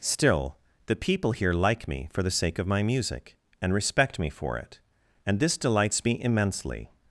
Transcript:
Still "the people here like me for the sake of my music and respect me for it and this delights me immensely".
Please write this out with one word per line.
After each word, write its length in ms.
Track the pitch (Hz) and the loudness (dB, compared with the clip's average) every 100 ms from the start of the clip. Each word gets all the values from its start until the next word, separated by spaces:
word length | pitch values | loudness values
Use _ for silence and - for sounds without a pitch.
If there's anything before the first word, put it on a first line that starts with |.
Still 540 | - - 147 82 67 - _ _ - | -4 2 4 4 -2 -10 _ _ -4
"the 80 | |
people 360 | 220 - 190 113 | -2 0 0 0
here 220 | - 92 | 0 0
like 340 | 87 98 113 - | 2 2 0 -4
me 220 | 67 67 | -8 -6
for 120 | - | -4
the 80 | 92 | -2
sake 260 | - 87 85 | 0 -2 -2
of 80 | |
my 160 | 92 101 | -2 0
music 540 | 104 131 - 60 - _ _ _ | 0 -2 -4 -8 -12 _ _ _
and 100 | 92 | 0
respect 460 | 98 - - 135 - | 0 2 2 0 0
me 140 | 76 | -6
for 260 | - 71 58 | -4 -8 -8
it 220 | - - _ _ _ _ - | -10 -20 _ _ _ _ -2
and 120 | 101 | 0
this 200 | 156 - | 0 0
delights 440 | 131 107 104 - | 2 2 2 0
me 160 | 117 117 | 0 0
immensely". 680 | 120 110 101 - 67 57 57 _ _ | 2 2 2 -2 -8 -10 -12 _ _